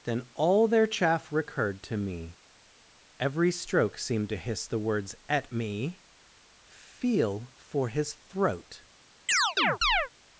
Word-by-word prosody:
Then 120 +1 -3
all 190 +8 +5
their 220 -1 +5
chaff 170 -9 +1
recurred 105 -11 -2
to 110 +3 -5
me. 90 -4 -7 0.8
Every 160 +7 +2
stroke 170 - 0
seemed 110 -4 -2
to 110 - -3
hiss 110 0 -5
the 115 - -3
words 105 -2 -2
at 145 -2 0
me, 115 - -5 0.6
'Feel 125 - -2
for 135 -4 -3
his 150 +5 -2
throat! 195 +3 -4
125 Hz, 115 wpm, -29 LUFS, 105-170 Hz, 0.8 s, all